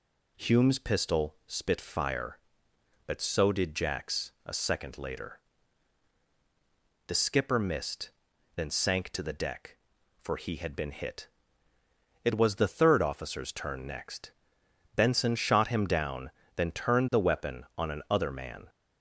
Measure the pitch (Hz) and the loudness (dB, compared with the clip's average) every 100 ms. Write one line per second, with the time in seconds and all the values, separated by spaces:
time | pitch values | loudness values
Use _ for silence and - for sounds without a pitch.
0 | _ _ _ _ - 117 131 135 - 101 | _ _ _ _ 4 6 6 2 0 -2
1 | - 80 76 _ _ - - 90 - - | 2 0 0 _ _ -6 -2 -2 -2 -4
2 | 67 64 58 - _ _ _ _ _ _ | -2 -4 -8 -12 _ _ _ _ _ _
3 | - 73 - - 101 98 87 76 80 67 | -8 -6 -2 4 4 4 -2 -2 -2 -2
4 | - - - _ - - - 85 69 67 | -6 -6 -8 _ -10 -6 -2 -2 -4 -8
5 | 67 64 53 - _ _ _ _ _ _ | -8 -8 -10 -14 _ _ _ _ _ _
6 | _ _ _ _ _ _ _ _ _ _ | _ _ _ _ _ _ _ _ _ _
7 | - - - 139 - 123 98 71 - - | -4 0 2 0 2 0 2 -2 -4 -10
8 | - _ _ _ _ - 76 - - 95 | -12 _ _ _ _ -8 -4 0 2 0
9 | - - 78 73 76 60 - _ _ _ | -2 -6 -6 -4 -6 -6 -16 _ _ _
10 | _ _ - 76 - 78 82 69 76 - | _ _ -6 -6 -4 -6 -6 -6 -8 -6
11 | 64 - - _ _ _ _ _ _ _ | -10 -10 -18 _ _ _ _ _ _ _
12 | _ _ 123 110 113 104 104 - 160 135 | _ _ 0 4 2 4 0 6 6 6
13 | 76 73 73 - 67 - 73 67 67 64 | 4 -2 -8 -8 -8 -8 -8 -6 -8 -10
14 | - - - _ _ _ _ _ _ - | -10 -14 -16 _ _ _ _ _ _ 2
15 | 117 123 120 117 - 107 110 117 98 85 | 4 4 0 0 4 4 4 0 2 0
16 | 73 65 65 _ _ - 85 - - 120 | 0 -6 -10 _ _ -2 -2 -2 2 2
17 | 127 117 90 76 76 64 67 - 80 73 | 4 4 4 2 -2 -8 -12 -4 -4 -4
18 | - 101 80 65 64 52 - _ _ _ | 0 0 0 -6 -10 -14 -18 _ _ _